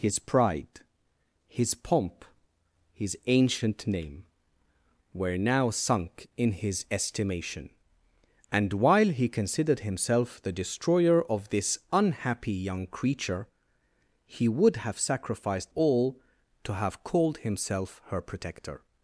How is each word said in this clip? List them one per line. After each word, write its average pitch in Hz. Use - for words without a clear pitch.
His 104
pride, 104
his -
pomp, -
his 98
ancient 127
name, 82
were 92
now 123
sunk -
in 117
his 95
estimation; 95
and 101
while 180
he 123
considered 127
himself 117
the 95
destroyer 170
of 104
this -
unhappy 139
young 92
creature, 117
he -
would 165
have 104
sacrificed 110
all 131
to 104
have 95
called 160
himself 98
her 92
protector. -